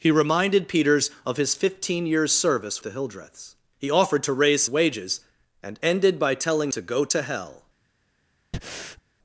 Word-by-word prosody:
He 165 - +3
reminded 170 +5 +3
Peters 145 -3 +2 0.2
of - - -4
his 140 -1 +2
fifteen 180 +1 -3
years' 155 -2 +2
service 105 -9 +1
the - - -10
Hildreths, 130 -8 -11 0.2
he 140 - -6
offered 155 -4 +3
to 140 - 0
raise 145 +1 +4
wages, 145 - -1 0.4
and 100 +1 -13
ended 185 +3 +2
by 135 - +1
telling 155 0 -1
to 135 - -4
go - - -2
to - - 0
hell. - - -9
150 Hz, 150 wpm, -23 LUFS, 140-170 Hz, 0.4 s, raise